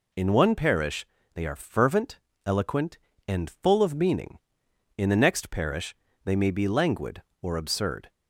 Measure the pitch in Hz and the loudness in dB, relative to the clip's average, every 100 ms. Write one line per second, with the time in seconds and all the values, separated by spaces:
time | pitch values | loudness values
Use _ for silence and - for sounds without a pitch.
0 | _ - 95 107 196 220 156 90 76 - | _ -4 2 4 4 2 0 0 -2 -6
1 | - _ _ 85 80 71 - 110 131 196 | -12 _ _ -8 -8 -8 -4 2 4 2
2 | 240 - _ _ - 98 98 143 165 - | -2 -14 _ _ -2 -2 0 -2 -4 -8
3 | _ _ - 92 82 - 180 208 202 147 | _ _ -4 -4 -4 -2 2 4 2 2
4 | 180 113 - - _ _ _ _ _ - | 0 0 -4 -16 _ _ _ _ _ -2
5 | 98 101 147 - - - 78 76 - - | 2 4 4 2 -8 -6 -4 -6 -10 -16
6 | _ _ 98 95 98 95 101 113 170 104 | _ _ -2 0 0 0 0 0 0 -2
7 | 62 - _ _ 90 82 76 - 98 55 | -6 -12 _ _ -6 -6 -4 -4 -4 -4
8 | - _ | -14 _